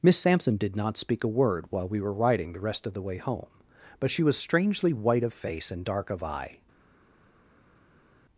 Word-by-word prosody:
Miss 180 -1 +10
Sampson 175 -10 +5
did 100 -1 -4
not 110 +1 -1
speak 120 0 0
a 115 - 0
word 110 - +1
while 90 -2 -4
we 105 +1 -4
were 100 +1 -3
riding 110 -6 +1
the 85 - -12
rest 110 +3 -2
of 110 - -9
the 100 - -7
way 95 -1 -7
home, - - -7 0.5
but 135 - 0
she 170 - +1
was 145 -3 +5
strangely 180 0 +2
white 120 -1 +1
of 120 -1 -2
face 80 -7 -1
and 90 -1 -8
dark 100 0 -4
of 100 -5 -6
eye. 75 -3 -8
110 Hz, 200 wpm, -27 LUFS, 95-135 Hz, 0.5 s, Miss